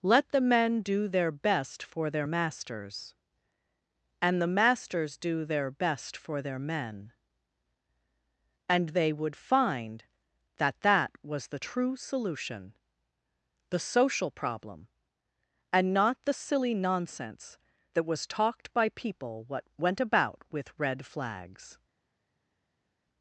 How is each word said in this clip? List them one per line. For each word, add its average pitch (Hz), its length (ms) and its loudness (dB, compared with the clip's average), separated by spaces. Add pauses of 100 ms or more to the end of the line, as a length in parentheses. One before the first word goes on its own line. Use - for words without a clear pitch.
Let 226 260 4
the 277 120 2
men 233 400 4
do 202 260 0
their 180 240 2
best 151 520 -2
for 160 260 -4
their 151 160 -2
masters, 143 920 -6 (1040)
and 180 200 2
the 170 60 2
masters 185 720 0
do 165 280 -2
their 147 260 -2
best 156 440 -2
for 147 260 -6
their 131 180 -6
men, 117 520 -6 (1600)
and 180 200 4
they 156 220 2
would 151 240 -4
find 131 680 0 (520)
that 143 240 0
that 196 300 4 (100)
was 143 280 -6
the 143 100 -8
true 254 400 -2
solution 143 800 -6 (920)
the 180 80 0
social 247 520 2
problem, 110 580 -6 (840)
and 185 220 4
not 214 320 4
the 285 80 2
silly 254 400 0
nonsense 180 840 -4 (360)
that 160 100 2
was 160 220 -2
talked - 480 -2
by 220 160 2
people 117 540 -8
what 127 200 -6 (140)
went 180 220 0
about 208 500 2
with - 280 -8
red 135 280 -2
flags. 98 720 -10 (1400)